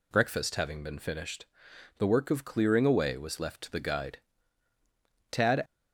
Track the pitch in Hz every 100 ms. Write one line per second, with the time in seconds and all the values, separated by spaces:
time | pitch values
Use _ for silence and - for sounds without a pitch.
0 | _ 104 95 87 - - 76 76 76 73
1 | - 82 87 - - _ - - - _
2 | 101 120 135 147 - 113 107 110 139 117
3 | 73 65 73 - 80 - - 82 78 73
4 | 67 - _ _ _ _ _ _ _ _
5 | _ _ _ - 113 131 - _ _